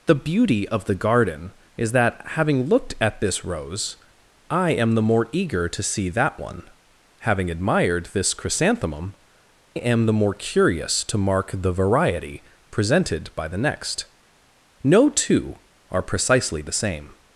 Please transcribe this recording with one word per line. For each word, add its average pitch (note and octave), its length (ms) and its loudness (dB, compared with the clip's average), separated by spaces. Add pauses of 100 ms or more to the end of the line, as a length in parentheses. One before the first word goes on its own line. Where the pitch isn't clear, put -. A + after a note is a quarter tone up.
The E3 100 6
beauty D3 520 0
of A2 180 -2
the G2+ 100 0
garden F#2+ 580 0 (240)
is A2+ 140 -2
that A#2+ 380 2
having D3+ 360 0
looked A3+ 340 0
at A2 220 0
this - 240 -2
rose, E2+ 520 -8 (520)
I E3+ 220 0
am A2+ 220 2
the A2+ 80 4
more A2+ 300 4
eager F2+ 380 -2
to - 140 -6
see F#2+ 260 -2
that A2+ 300 -2
one; - 300 -12 (520)
having F#2+ 280 0
admired F2+ 580 0
this - 260 -2
chrysanthemum, F#2+ 840 -2 (580)
am A#2 340 2
the A2 60 4
more G#2 200 2
curious - 720 0
to - 120 -4
mark F#2+ 360 0
the F#2 180 -2
variety F#2+ 720 0 (280)
presented A2 640 0
by D#2+ 120 -4
the F2 100 -6
next. - 500 -4 (760)
No G#3 260 6
two - 500 -2 (300)
are F#2 140 -2
precisely G#2+ 580 0
the D2+ 120 -10
same. D2+ 400 -4 (240)